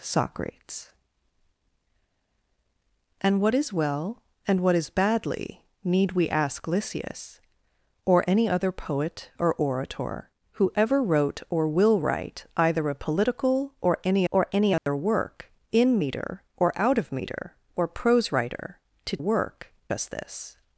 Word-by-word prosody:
SOCRATES: - - -4 2.3
And 195 0 +3
what 215 +3 +3
is 280 +1 +1
well 160 - -2 0.2
and 195 -2 +3
what 180 -1 +4
is 165 -3 0
badly 215 +4 -1 0.2
need 185 0 +2
we 175 -3 +2
ask 150 -2 -1
Lysias, 185 +6 -4 0.6
or 180 -1 +5
any 215 +5 +4
other 185 +1 +1
poet 150 -2 -5
or 170 -1 +2
orator, 135 -3 -4 0.2
who 195 -3 +2
ever 265 +6 +3
wrote 150 - +1
or 160 -2 +1
will 200 +7 +5
write - - -3
either 165 -2 +3
a 140 - -3
political 260 - 0
or 175 -2 +2
any 185 0 +3
or 190 0 +2
any 200 0 +3
other 150 -5 0
work, 205 +11 -2 0.2
in 240 0 +5
metre 150 +3 -4 0.2
or 175 -1 +2
out 250 +7 +3
of - - -3
metre, - - -7 0.2
or 175 -2 0
prose 235 +5 +3
writer, 120 -4 -3 0.3
to - - -3
work - - -2 0.2
us - - -2
this? - - -10
185 Hz, 135 wpm, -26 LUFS, 160-215 Hz, 2.3 s, or